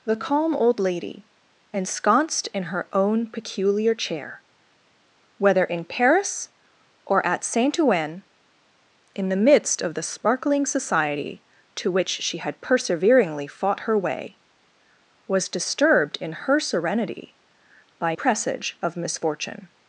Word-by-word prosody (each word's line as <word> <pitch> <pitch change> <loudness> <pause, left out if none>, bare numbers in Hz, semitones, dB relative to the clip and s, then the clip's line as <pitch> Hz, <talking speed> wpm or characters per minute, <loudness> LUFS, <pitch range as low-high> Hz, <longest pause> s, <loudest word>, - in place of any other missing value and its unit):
The 220 -2 0
calm 295 +7 0
old 240 -4 +3
lady, 190 +2 -4 0.4
ensconced 210 +9 +1
in 195 - -2
her 175 0 -5
own 210 +4 +1
peculiar 215 -1 0
chair, 225 - -6 1.0
whether 195 -2 +4
in 170 -1 -4
Paris 325 - +2 0.6
or - - +3
at - - 0
Saint 270 +8 +1
Ouen, 180 - +1 0.9
in 195 -2 -4
the 190 +2 +1
midst 285 +4 +5
of 175 - -3
the 155 - -5
sparkling 280 - 0
society 160 - -1 0.3
to 195 - -2
which 180 -1 0
she 170 - -2
had 150 -2 -7
perseveringly 190 - +3
fought 195 +7 -3
her 220 -1 +1
way, 205 - -4 0.9
was 190 -2 +1
disturbed 185 - +2
in - - -7
her 270 - +1
serenity 305 -1 -3 0.6
by 165 -2 -1
presage 220 +7 -1
of 170 -1 -3
misfortune. 170 +3 -5
200 Hz, 125 wpm, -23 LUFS, 175-250 Hz, 1.0 s, midst